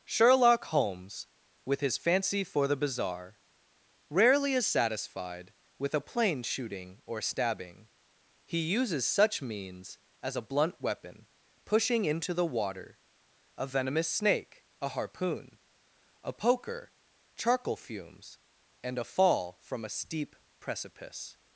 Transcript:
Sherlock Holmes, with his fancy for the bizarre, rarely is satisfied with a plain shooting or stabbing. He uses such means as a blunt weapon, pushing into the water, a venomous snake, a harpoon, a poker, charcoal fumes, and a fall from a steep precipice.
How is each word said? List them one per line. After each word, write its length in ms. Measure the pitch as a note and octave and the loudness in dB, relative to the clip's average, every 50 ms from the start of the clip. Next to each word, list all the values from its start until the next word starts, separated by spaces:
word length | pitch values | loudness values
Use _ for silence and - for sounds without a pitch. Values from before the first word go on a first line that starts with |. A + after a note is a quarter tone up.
| _ | _
Sherlock 600 | - - - A3+ A#3+ C4 C4 B3 A#3+ A#3+ A#3 - | -6 4 6 8 8 8 8 8 6 6 6 2
Holmes, 600 | - D#3+ D3 A#2 G2+ F#2 F#2 F#2 F#2+ - - - _ _ _ _ _ _ _ _ | 0 2 2 2 2 -2 -6 -10 -12 -12 -14 -14 _ _ _ _ _ _ _ _
with 160 | C3 C#3 - | -2 0 0
his 180 | C#3+ C3 - | 0 -2 -2
fancy 460 | - - E3+ F3 G3 F#3+ - G3+ G3+ F#3+ | 0 0 2 2 2 0 -2 -2 -4 -4
for 240 | - - D3 C#3 | 0 2 2 2
the 80 | C3+ C#3+ | 2 2
bizarre, 640 | C3+ D3 C#3 B2 B2 G#2 F#2 F2+ F2+ F2+ F#2 G#2+ _ _ _ _ _ _ _ _ _ _ _ _ _ _ _ | 0 0 -2 -2 -2 -2 -2 -2 -6 -10 -14 -16 _ _ _ _ _ _ _ _ _ _ _ _ _ _ _
rarely 440 | D3 F3 A3 B3 C4+ C#4+ C#4 C#4 C4+ | 2 4 6 6 4 4 2 0 0
is 120 | B3+ - | 0 0
satisfied 880 | - - - A#2+ A2+ A2 G#2 - - - G2 F2+ F2+ F2 F2+ F2+ - _ _ _ _ _ | 2 2 2 2 2 0 -4 -6 -8 -8 -8 -8 -6 -8 -10 -12 -14 _ _ _ _ _
with 160 | _ C3+ C#3 - | _ -4 -2 -2
a 80 | D3 | -2
plain 420 | - - - A#3+ A#3 G3+ D#3 B2+ A#2 | -4 -2 -2 0 0 2 0 -2 -4
shooting 560 | - - - B2 G#2+ G2+ F#2+ F#2 F#2 F#2 G#2+ _ | -6 -6 -6 -6 -6 -6 -8 -8 -12 -16 -18 _
or 160 | - A#2 A2 | -8 -6 -4
stabbing. 680 | - - - - B2 A#2+ A2 F#2 F2+ F2+ F2+ G2+ G#2+ _ _ _ _ _ _ _ _ _ _ _ _ | -4 -4 -2 0 0 0 0 -2 -6 -14 -14 -20 -20 _ _ _ _ _ _ _ _ _ _ _ _
He 160 | - E3+ E3+ | -4 -2 -2
uses 460 | D#3+ D#3+ F#3+ A#3 C4 G#3+ F3+ C#3 - | 0 0 0 0 0 0 0 -2 0
such 360 | - - - G#3 G#3 - - | 0 4 4 4 4 2 -4
means 580 | D3 A#2+ G#2+ G2+ F#2+ F#2 F#2 F#2 F#2 - - _ _ _ _ _ - | -6 -6 -6 -6 -6 -8 -10 -12 -14 -16 -18 _ _ _ _ _ -8
as 120 | C3 A#2+ | -6 -6
a 60 | C3 | -6
blunt 400 | A#2 _ C3+ C#3+ D3+ F3 - _ | -6 _ 0 0 0 0 -2 _
weapon, 460 | B2+ A#2 G#2+ - - F2+ - - - _ _ _ _ _ _ _ _ | -4 -4 -4 -4 -8 -16 -16 -18 -20 _ _ _ _ _ _ _ _
pushing 400 | - G#3 A3 - - B3 A3+ G#3 | 0 2 2 2 2 0 2 2
into 280 | D#3 D3+ E3 D#3+ - F3 | 0 0 0 -2 -2 0
the 120 | E3 F3 | 0 0
water, 540 | E3 C3 A2+ G#2 G2 F#2+ F#2 F2+ F2+ G#2+ _ _ _ _ _ _ _ _ _ _ _ _ | 0 0 -2 -2 -2 -4 -8 -12 -14 -18 _ _ _ _ _ _ _ _ _ _ _ _
a 80 | - C#3 | -6 -6
venomous 440 | C3+ C3 C3+ C3 C3 C#3 D#3+ E3 - | -2 0 -2 0 0 0 0 0 0
snake, 560 | - - G#3 G#3 E3+ A2+ - _ - - _ _ _ _ | -2 0 2 2 2 2 -2 _ -20 -20 _ _ _ _
a 80 | C#3 C#3 | -6 -4
harpoon, 680 | - C3+ A2 G2+ - - F#3 F3+ D3+ G#2+ G2+ - - _ _ _ _ _ _ _ _ _ _ _ _ _ - | -4 -4 -6 -6 -4 -4 -2 -2 -2 -4 -8 -14 -20 _ _ _ _ _ _ _ _ _ _ _ _ _ -8
a 100 | - B2+ | -8 -8
poker, 580 | - - A#3+ B3+ A#3+ - - F#2 D2+ - - _ _ _ _ _ _ _ _ _ | 0 2 2 2 2 -2 -8 -8 -8 -10 -14 _ _ _ _ _ _ _ _ _
charcoal 420 | - - A#3 B3 B3 - C3+ A2 | -2 2 2 2 2 0 -4 -4
fumes, 640 | - - - A2+ G2+ E2+ D#2+ E2 F2+ - - - _ _ _ _ _ _ _ _ _ - | -4 -6 -10 -10 -10 -10 -12 -16 -18 -18 -20 -20 _ _ _ _ _ _ _ _ _ -8
and 140 | B2+ B2+ | -6 -4
a 60 | A#2+ A#2 | -4 -6
fall 560 | - - - F#3+ F#3 C#3+ G#2 F2+ F2 F#2 _ | -4 2 4 6 6 6 4 2 -4 -10 _
from 240 | _ - C3 A#2 A2+ | _ -6 -6 -6 -4
a 40 | G#2+ | -6
steep 460 | - - - - E3 D#3 C#3+ - - _ _ _ _ _ | -8 -8 -8 -4 -4 -4 -4 -6 -8 _ _ _ _ _
precipice. 800 | - - A2+ - - - _ - - - - - - - - _ _ _ _ | -8 -6 -6 -6 -8 -12 _ -14 -14 -14 -12 -14 -14 -14 -16 _ _ _ _